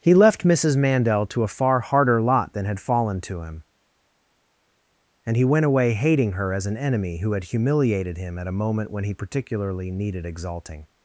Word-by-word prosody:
He 175 +1 +6
left 210 +1 +7
Missus 165 -4 +4
Mandel 120 -6 +2
to 115 +3 -2
a 110 - +1
far 130 +3 +1
harder 125 -4 +3
lot 125 +2 +1
than 100 -2 -5
had 100 -1 -4
fallen 115 -6 -1
to 90 -3 -9
him, 80 0 -13 1.6
and 115 - -2
he 125 - +3
went 150 +4 +3
away 130 -4 +3
hating 130 -2 +2
her 95 0 -3
as 95 +1 -4
an 105 +2 -4
enemy 100 -11 -3
who 105 +1 -2
had 95 -3 -4
humiliated 115 - 0
him 90 -1 -9
at 90 +1 -9
a 95 +3 -4
moment 110 0 -3
when 100 -1 -6
he 100 -1 -5
particularly 100 -4 -6
needed 95 -2 -6
exalting. 85 -2 -11
105 Hz, 190 wpm, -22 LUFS, 95-130 Hz, 1.6 s, left